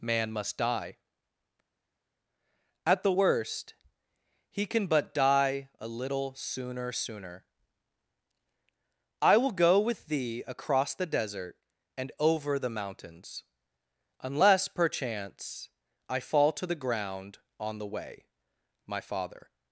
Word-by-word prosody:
Man 115 -1 0
must 105 -2 -4
die. 120 -1 -2 1.9
At 185 - +5
the 195 - +4
worst 185 - +1 0.8
he 205 +1 -1
can 205 -2 0
but 150 -1 +2
die 140 -1 +3
a 110 - -8
little 135 +3 -4
sooner 125 -2 -5
sooner. 95 -7 -6 1.8
I - - +9
will 260 +1 +3
go 175 +1 +6
with 215 -5 -1
thee 125 -6 -2
across 135 +2 0
the 185 - -3
desert 100 - -3 0.4
and 130 +1 -5
over 150 -2 +2
the 125 -2 -3
mountains, 100 -6 -9 0.8
unless 190 +9 +5
perchance 120 - -3 0.4
I 130 0 -1
fall 145 +3 +4
to 165 +5 -5
the 175 -1 -2
ground 100 -7 -4 0.2
on 110 0 -5
the 105 - -6
way, 100 - -9 0.6
my - - -4
father." - - -7
130 Hz, 115 wpm, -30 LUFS, 110-155 Hz, 1.9 s, I